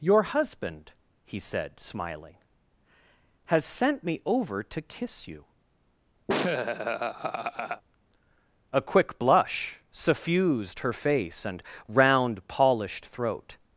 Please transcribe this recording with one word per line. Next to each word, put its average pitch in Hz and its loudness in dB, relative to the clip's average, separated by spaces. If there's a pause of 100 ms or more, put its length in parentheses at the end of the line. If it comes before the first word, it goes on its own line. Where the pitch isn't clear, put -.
"Your 202 6
husband," 87 -4 (300)
he - -10
said, 87 -6
smiling, 80 -10 (1080)
"has 160 4
sent - -2
me 165 -2
over 160 -2
to - -8
kiss - -12
you." 78 -14 (3250)
A 135 4
quick - 2
blush - 2 (120)
suffused 165 0
her 120 -2
face 127 -2
and 92 -6 (240)
round 127 4
polished 123 2
throat. - -6 (180)